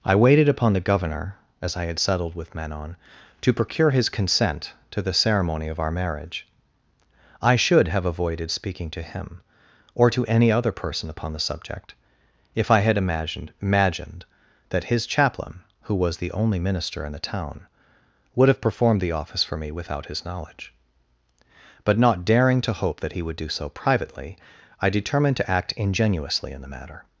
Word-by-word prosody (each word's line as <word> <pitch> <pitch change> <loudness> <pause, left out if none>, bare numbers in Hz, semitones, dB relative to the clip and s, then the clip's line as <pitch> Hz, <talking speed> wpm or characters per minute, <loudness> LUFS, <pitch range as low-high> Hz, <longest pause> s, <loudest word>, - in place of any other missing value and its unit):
"I 95 - +3
waited 140 +8 +7
upon 120 -6 +3
the 95 - +2
governor, 95 0 -2 0.2
as 90 0 -4
I 85 - -3
had 85 -1 -4
settled 90 -4 0
with 85 0 -11
Manon, 75 0 -9 0.5
to - - +4
procure 160 -1 +2
his 125 -4 +3
consent 95 -4 0 0.2
to - - -3
the 95 - -3
ceremony 85 -6 +2
of 80 0 -7
our 80 -1 -2
marriage. 85 -4 -5 0.9
I 120 +2 +5
should 160 +7 +5
have 100 -3 -1
avoided 85 -1 -3
speaking 90 -2 -5
to 85 0 -8
him 80 - -11 0.5
or 120 0 +6
to 120 +1 -1
any 115 +1 +5
other 115 +1 +2
person 80 - -6
upon 80 0 -9
the 75 - -9
subject, 80 - -6 0.6
if 110 +1 0
I 110 - +8
had 110 +1 +3
imagined 80 -5 -3
imagined 100 -3 0 0.4
that - - -2
his 120 -1 0
chaplain, 120 - 0 0.2
who 105 - -3
was 90 -2 0
the 90 +1 -5
only 105 -2 0
minister 90 -4 -3
in 75 - -9
the 70 - -10
town, - - -7 0.7
would 130 +2 +6
have 135 - +4
performed 115 -1 +2
the 90 -2 -1
office 80 -2 -1
for - - -7
me 75 -1 -8
without 75 -3 -8
his 75 - -6
knowledge; 85 -2 -11 1.1
but 105 +1 +3
not 115 -8 +4
daring 130 +4 +5
to 120 -2 -1
hope 90 - -4
that - - -5
he 90 - -5
would 80 -1 -6
do 80 -1 -8
so - - -4
privately, - - -2 0.4
I 95 - +3
determined 135 +7 +1
to - - -2
act 90 -1 0
ingenuously 100 - -1
in 65 0 -13
the 70 +1 -14
matter. 65 -1 -15
95 Hz, 180 wpm, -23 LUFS, 80-110 Hz, 1.1 s, I